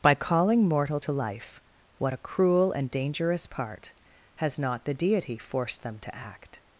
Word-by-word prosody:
By 145 Hz, -1 st, +8 dB
calling 190 Hz, -, +4 dB
mortal 145 Hz, -2 st, +1 dB
to 145 Hz, -, -4 dB
life, 130 Hz, -8 st, -5 dB, 0.4 s
what 135 Hz, -1 st, -1 dB
a 130 Hz, -, -6 dB
cruel 185 Hz, 0 st, +3 dB
and 135 Hz, -6 st, -3 dB
dangerous 155 Hz, +6 st, -1 dB
part 120 Hz, -5 st, -9 dB, 0.4 s
has 155 Hz, -4 st, +1 dB
not 125 Hz, -4 st, -3 dB
the 145 Hz, -, -2 dB
Deity 170 Hz, -, 0 dB
forced 125 Hz, 0 st, -3 dB
them 115 Hz, -3 st, -8 dB
to -, -, -9 dB
act? -, -, -15 dB
145 Hz, 170 wpm, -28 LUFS, 130-170 Hz, 0.4 s, By